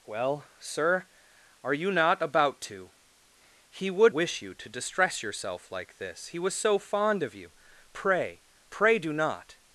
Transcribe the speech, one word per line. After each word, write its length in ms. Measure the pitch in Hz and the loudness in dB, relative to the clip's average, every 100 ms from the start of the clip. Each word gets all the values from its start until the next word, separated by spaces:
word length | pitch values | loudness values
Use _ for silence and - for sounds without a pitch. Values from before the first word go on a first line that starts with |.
"Well, 400 | - 107 127 147 - _ | -8 -2 -2 -2 -8 _
sir, 480 | - - 160 185 - _ _ _ _ _ | -10 -2 0 0 -4 _ _ _ _ _
are 100 | 123 | -4
you 180 | 143 185 | -2 0
not 300 | 180 160 190 | 2 4 2
about 380 | 160 156 143 - | 2 4 2 0
to? 300 | - 98 92 _ _ _ _ _ _ _ _ | -12 -12 -16 _ _ _ _ _ _ _ _
He 200 | - 190 | -8 -4
would 240 | 185 226 | 6 6
wish 300 | 143 170 - | 6 -2 -4
you 120 | 98 | -10
to 160 | 90 113 | -14 -12
distress 520 | 123 - - 185 - | -10 -6 0 0 0
yourself 500 | 110 - 101 90 - | -6 -6 -6 -8 -8
like 260 | 92 87 - | -10 -10 -10
this! 300 | 95 85 - | -12 -10 -12
He 100 | 170 | -4
was 160 | 185 | -4
so 240 | - 220 202 | 0 2 2
fond 460 | - 202 214 202 | 0 0 2 2
of 100 | 135 | -2
you! 180 | 101 85 _ - - - | -6 -18 _ -20 -20 -20
Pray, 480 | - 196 180 107 85 _ _ _ | -4 0 2 0 -8 _ _ _
pray 300 | - 214 226 | 2 4 4
do 140 | 160 | 0
not!" 440 | 151 156 92 - - _ | -2 -2 -2 -12 -20 _